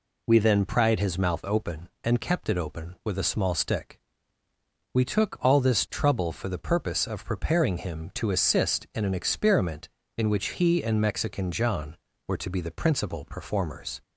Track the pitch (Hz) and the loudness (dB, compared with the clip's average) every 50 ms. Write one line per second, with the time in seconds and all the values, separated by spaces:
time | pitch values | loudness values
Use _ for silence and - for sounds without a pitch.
0 | _ _ _ _ _ - 113 113 101 110 104 101 98 - - 120 113 113 113 87 | _ _ _ _ _ 4 4 6 6 6 4 4 2 2 2 2 4 4 2 2
1 | 101 95 82 90 95 90 85 82 - 98 107 110 - 95 80 78 85 - _ _ | 0 -2 0 0 0 0 0 -2 -2 0 0 0 0 -2 -8 -8 -10 -16 _ _
2 | - 117 120 117 - - 180 - - - 98 90 80 76 - 82 80 85 90 _ | 0 0 0 0 0 -2 -4 -2 0 -2 -2 0 -2 -4 -6 -8 -8 -8 -12 _
3 | _ 110 95 92 90 - - 110 98 92 87 - - - 107 82 - _ - _ | _ -4 -2 -2 -2 -2 0 0 0 0 0 -2 -2 -2 -4 -4 -4 _ -20 _
4 | _ _ _ _ _ _ _ _ _ _ _ _ _ _ _ _ _ _ _ 127 | _ _ _ _ _ _ _ _ _ _ _ _ _ _ _ _ _ _ _ 0
5 | 127 - - 214 220 202 - - - 131 139 143 127 131 120 - - _ - - | 0 2 2 0 0 0 -2 0 2 4 4 4 4 2 2 2 -2 _ -4 0
6 | - 143 139 110 87 85 80 - - 98 92 87 - - 170 170 - 87 82 - | 2 2 2 2 0 -2 -2 -4 -4 -4 -4 -4 0 0 0 0 0 -2 -4 -4
7 | - 117 110 98 - - 107 - - - 160 175 156 107 90 85 - 92 82 80 | -4 -4 -6 -8 -4 -6 -4 -2 0 0 2 2 2 2 0 -2 -4 -6 -6 -6
8 | 82 92 - - - 104 95 - - - - - - - - - - _ _ 113 | -8 -8 -6 -4 -2 0 0 0 0 2 2 2 2 0 -2 -6 -6 _ _ -2
9 | 104 98 95 95 - - - - - 214 208 139 95 82 76 73 - - _ _ | 0 0 0 -2 -2 -4 -4 0 2 4 4 4 2 0 -2 -6 -12 -18 _ _
10 | _ _ _ - 110 107 104 101 - - - - 175 170 175 175 - 117 110 107 | _ _ _ -2 0 2 2 0 0 -4 -2 2 2 2 2 2 2 0 2 2
11 | 107 107 - - - 104 - - 95 90 80 - 117 120 101 78 73 73 76 _ | 2 2 0 -2 -6 -4 -4 -2 -4 -2 0 0 0 0 0 -2 -4 -8 -12 _
12 | _ _ _ _ _ - 98 - - 92 90 92 82 82 - - - 160 147 - | _ _ _ _ _ -6 -4 -4 -4 -4 -4 -2 -4 -4 -6 0 0 0 2 2
13 | - 87 - 76 71 - - - - - - 101 90 78 67 - - - - - | -2 -4 -4 -6 -8 -8 -10 -10 -6 -2 -2 -2 -2 -2 -4 -10 -12 -14 -14 -14
14 | _ _ _ | _ _ _